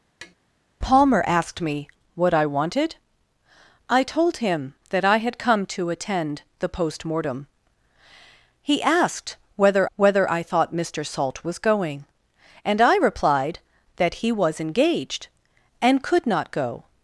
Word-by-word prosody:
Palmer 265 -2 +5
asked 170 +1 0
me 145 -2 -4 0.3
what 175 0 +2
I 155 -1 +4
wanted? 160 - -1 0.9
I 250 +2 +4
told 325 +6 0
him 165 - -3 0.2
that 190 -1 0
I 205 +3 +6
had 240 +2 -4
come 225 -5 +2
to 180 -3 -4
attend 165 -4 -4 0.2
the 180 - -3
post 165 -2 -5
mortem. 150 -4 -4 1.2
He 290 0 +1
asked 330 +6 +1 0.2
whether 200 -2 +4
whether 200 -1 +4
I 170 0 0
thought 165 -1 0
Mister 165 -2 -4
Salt 140 -2 -5
was 170 +1 -6
going; 170 -10 -1 0.6
and 210 +2 +1
I 245 +9 +7
replied 160 - +1 0.4
that 175 +4 -1
he 230 - +2
was 165 -7 -1
engaged, 275 - -1 0.5
and 260 +2 +4
could 350 0 +1
not - - -1
go. - - -5
180 Hz, 135 wpm, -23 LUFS, 160-235 Hz, 1.2 s, I